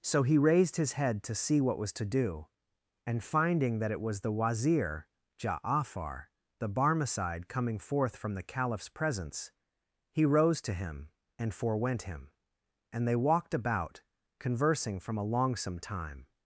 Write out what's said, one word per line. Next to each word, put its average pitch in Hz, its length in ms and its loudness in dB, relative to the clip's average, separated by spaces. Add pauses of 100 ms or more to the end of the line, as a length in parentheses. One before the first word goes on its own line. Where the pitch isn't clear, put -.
So 143 220 2
he 147 140 6
raised 160 400 6
his 156 160 0
head 120 300 0
to 113 120 -6
see 147 260 2
what 127 160 2
was 104 160 -4
to 113 120 -4
do 98 420 0 (580)
and 117 180 -2
finding 156 560 2
that 110 120 0
it 90 100 -4
was 104 200 -4
the 113 100 -2
Wazir 113 760 0 (300)
Ja'afar 90 880 -4 (340)
the 110 80 -4
Barmecide 110 760 0
coming 117 320 -2
forth 139 360 -2
from 104 200 -6
the 92 80 -6
Caliph's 123 440 -4
presence, 104 640 -6 (600)
he 156 140 2
rose 156 360 4
to 98 140 -4
him 78 340 -8 (300)
and 113 160 -2
forewent 117 480 -2
him, 71 260 -10 (640)
and 120 140 0
they 120 80 4
walked 156 400 2
about, 104 460 -2 (360)
conversing 123 640 0
from 107 180 -6
a 101 60 -2
longsome 110 560 -2
time. 76 480 -10 (180)